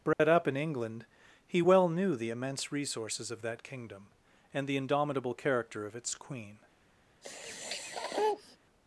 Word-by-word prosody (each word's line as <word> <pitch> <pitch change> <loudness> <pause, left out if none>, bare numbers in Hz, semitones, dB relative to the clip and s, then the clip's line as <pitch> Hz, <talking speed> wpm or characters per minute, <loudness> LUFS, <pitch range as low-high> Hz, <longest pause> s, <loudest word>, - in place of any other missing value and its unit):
Bred 155 0 +4
up 170 0 +7
in 140 -2 +1
England, 120 -7 -4 0.4
he 175 - +2
well 185 +1 +8
knew 175 +1 +1
the 115 -2 -4
immense 130 +3 -4
resources 115 -6 -3
of 115 - -11
that 115 0 -6
kingdom, 110 -6 -13 0.5
and 140 0 -2
the 140 - +1
indomitable 135 -2 0
character 115 -6 -1
of 105 +3 -11
its 120 - -3
queen. 110 -6 -13
135 Hz, 135 wpm, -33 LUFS, 115-145 Hz, 0.5 s, well